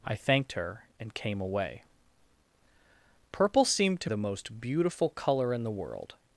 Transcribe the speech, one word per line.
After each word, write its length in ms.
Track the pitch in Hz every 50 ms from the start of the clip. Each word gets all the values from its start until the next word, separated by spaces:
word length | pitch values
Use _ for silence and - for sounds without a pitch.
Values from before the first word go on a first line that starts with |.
| -
I 100 | - 117
thanked 380 | - - - 135 139 135 - -
her, 320 | 95 87 87 101 - - _ _ _
and 140 | 113 110 -
came 280 | - - 110 101 98
away. 420 | 95 95 95 101 95 73 60 60 - _ _ _ _ _ _ _ _ _ _ _ _ _ _ _ _ _ _ _ _ _ _ _ _ _ _ _ _ _
Purple 340 | - - 196 208 - 269 262
seemed 360 | - - - 202 190 185 175
to 80 | -
the 120 | - 110
most 440 | 104 104 101 98 98 - - 110 113
beautiful 480 | 117 120 139 160 170 175 - - 175 156
colour 440 | _ - - - 139 135 127 123
in 100 | 123 120
the 80 | 117 110
world. 440 | 107 98 87 62 55 50 50 - - _ _ _ _